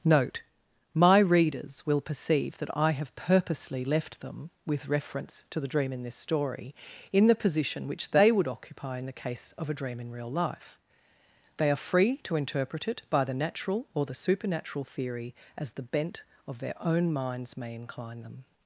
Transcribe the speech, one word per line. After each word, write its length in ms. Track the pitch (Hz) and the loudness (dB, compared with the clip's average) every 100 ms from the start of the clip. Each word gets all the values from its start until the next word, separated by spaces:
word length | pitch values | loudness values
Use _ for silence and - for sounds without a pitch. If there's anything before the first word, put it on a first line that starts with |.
NOTE 380 | 160 151 123 - - _ _ _ _ | 6 4 4 -6 -14 _ _ _ _
My 240 | 160 175 196 | 4 8 8
readers 680 | 190 175 160 143 - - | 8 6 4 0 -8 -6
will 160 | - 147 | 0 0
perceive 560 | - 147 - 151 135 - | 0 -4 2 0 0 -6
that 180 | 147 | -6
I 140 | - 156 | 0 0
have 260 | 135 143 | 0 -6
purposely 720 | - - 185 - 165 - 131 | -8 4 4 4 -4 -4 -4
left 360 | 127 151 - - | 0 0 0 -12
them, 280 | 131 113 151 _ | -12 -10 -12 _
with 220 | - 143 139 | -4 -4 0
reference 580 | 143 - 139 143 - _ | -2 -2 -10 -8 -14 _
to 80 | 160 | -6
the 80 | 135 | -2
Dream 260 | 151 135 | 0 0
in 80 | 127 | -4
this 140 | 123 | -6
story, 580 | - - 156 143 - 123 - - - - | -8 -2 -2 -2 -6 -12 -16 -20 -20 0
in 140 | 196 226 | 4 6
the 80 | |
position 520 | 226 170 156 143 143 135 | 6 4 2 0 -4 -6
which 220 | 139 - | -6 2
they 220 | - 214 | 6 6
would 160 | 220 147 | 6 0
occupy 500 | 117 - - 135 127 | -4 -12 -10 -6 -6
in 80 | |
the 80 | 131 | -6
case 380 | - 127 123 - - | -6 -6 -6 -10 -8
of 100 | 147 | -6
a 60 | |
dream 240 | 143 135 120 | -4 -6 -6
in 100 | 120 | -8
real 220 | 120 120 | -8 -4
life: 480 | 151 170 - - - _ _ _ _ _ _ _ - | -2 -2 -4 -16 -20 _ _ _ _ _ _ _ 0
they 120 | 151 | 2
are 180 | 143 - | 2 2
free 300 | 180 214 269 | 4 4 2
to 120 | - | -4
interpret 520 | 160 139 143 131 156 - | -2 -2 -2 -4 -4 -6
it 160 | 233 _ | -6 _
by 120 | 147 | 0
the 120 | 131 | 2
natural 500 | 131 160 - - 202 285 | -2 -4 -4 -4 -4 -4
or 140 | 151 135 | -4 -2
the 100 | 123 | -2
supernatural 680 | - 190 202 165 - 147 | 0 0 0 -4 -4 -8
theory, 500 | 135 - 127 120 120 - - | -8 -6 -6 -6 -8 -12 -18
as 180 | - 151 | -8 -8
the 100 | - | -8
bent 400 | 123 147 165 - - _ - | -4 -2 -2 -8 -16 _ -12
of 100 | 120 | -8
their 160 | 127 - | -8 -4
own 320 | 170 165 170 | 0 2 2
minds 420 | 147 131 123 123 | 0 -4 -6 -8
may 200 | - 117 | -8 -8
incline 480 | 117 117 - 117 117 | -10 -12 -10 -10 -12
them. 220 | 113 120 131 _ | -14 -16 -18 _